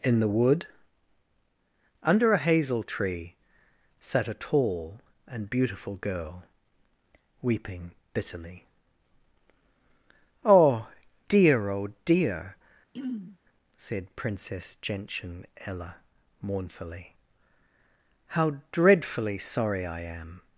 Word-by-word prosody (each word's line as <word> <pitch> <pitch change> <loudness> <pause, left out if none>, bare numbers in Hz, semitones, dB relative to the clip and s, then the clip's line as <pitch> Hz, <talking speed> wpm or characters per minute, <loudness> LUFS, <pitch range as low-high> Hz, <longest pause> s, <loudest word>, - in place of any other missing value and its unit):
In 120 -3 +4
the 110 - +3
wood, 125 - +3 1.4
under 220 +1 +5
a 200 - +5
hazel 155 -8 +2
tree, 90 -5 -5 0.6
sat - - -1
a - - -4
tall 100 - -1 0.3
and 110 -5 -8
beautiful 125 -4 -2
girl, 90 -2 -7 1.0
weeping 100 -7 -4 0.2
bitterly." 85 +1 -7 1.8
Oh 150 - +8 0.4
dear, 150 - +6
oh 100 +1 -4
dear!" 170 +1 +1 1.2
said 95 -1 -8
Princess 95 -4 -6
Gentian 95 -3 -7 0.2
ella, 90 -3 -10 0.4
mournfully." 90 -3 -9 1.1
How 155 -4 0
dreadfully 155 - +4
sorry 100 -3 -2
I 85 -1 -8
am 85 +1 -12
100 Hz, 85 wpm, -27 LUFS, 90-130 Hz, 1.8 s, Oh